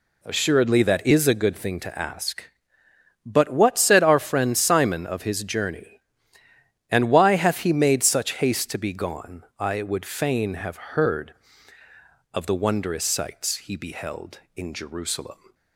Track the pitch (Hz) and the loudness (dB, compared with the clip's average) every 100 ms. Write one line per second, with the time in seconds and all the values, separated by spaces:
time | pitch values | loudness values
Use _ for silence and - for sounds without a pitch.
0 | _ _ - - - 143 117 120 104 92 | _ _ -8 -4 2 4 4 4 4 2
1 | 127 156 143 110 104 - 101 90 - - | 4 4 4 2 0 -2 -8 -8 -10 -8
2 | 78 - - - - _ _ _ _ _ | -8 -8 -10 -10 -18 _ _ _ _ _
3 | _ _ 117 110 147 135 233 - - 196 | _ _ 0 2 2 4 4 4 4 6
4 | 160 147 - 143 123 120 - 165 123 85 | 8 4 4 0 0 0 2 4 2 0
5 | 87 92 107 101 104 110 98 80 - _ | -6 -6 -4 -4 -4 -4 -4 -6 -16 _
6 | _ _ _ _ _ _ _ _ _ 120 | _ _ _ _ _ _ _ _ _ 0
7 | 120 143 196 190 175 - 180 151 147 135 | 6 6 6 4 0 0 -2 2 2 2
8 | - 135 - - 135 120 - 110 104 92 | 2 0 -4 -2 -2 -2 -6 -6 -6 -6
9 | 92 76 87 87 _ _ 101 104 104 98 | -8 -8 -14 -18 _ _ -4 -4 -4 -6
10 | - - 147 123 107 90 92 - - - | -6 -4 -2 0 -2 -4 -10 -12 -8 -2
11 | 151 78 76 _ _ _ - - - - | 0 -2 -8 _ _ _ -20 -20 -20 -20
12 | _ _ _ - 87 92 107 107 92 80 | _ _ _ -8 -4 -2 0 -2 -4 -6
13 | - - 78 - - - - 95 85 - | -4 -6 -8 -8 -10 -10 -10 -10 -10 -12
14 | 78 73 85 - _ - 90 78 76 85 | -12 -12 -14 -20 _ -12 -12 -12 -12 -10
15 | 85 - 71 - _ _ _ | -8 -8 -10 -18 _ _ _